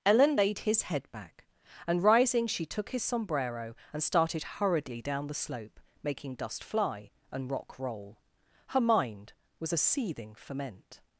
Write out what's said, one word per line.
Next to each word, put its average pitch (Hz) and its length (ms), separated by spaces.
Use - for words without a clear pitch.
Ellen 262 300
laid 214 260
his - 240
head - 280
back - 340
and, 175 160
rising, 233 440
she - 180
took - 260
his 254 120
sombrero 127 720
and 151 100
started 165 400
hurriedly 151 580
down 143 260
the 143 60
slope, 117 460
making 139 320
dust - 280
fly 143 480
and 131 200
rock - 280
roll. 110 380
Her 269 120
mind 131 540
was 160 120
a 165 60
seething 131 580
ferment. 135 640